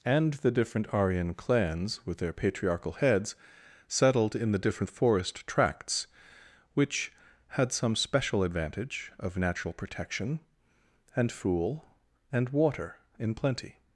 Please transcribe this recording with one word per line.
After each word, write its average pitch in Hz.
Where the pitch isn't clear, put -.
And 147
the 135
different 113
Aryan 92
clans 95
with 87
their 85
patriarchal 90
heads 107
settled 127
in 110
the 101
different 101
forest 107
tracts -
which -
had 131
some 113
special -
advantage 87
of 92
natural 90
protection, -
and 120
fool 95
and 123
water 139
in 113
plenty. -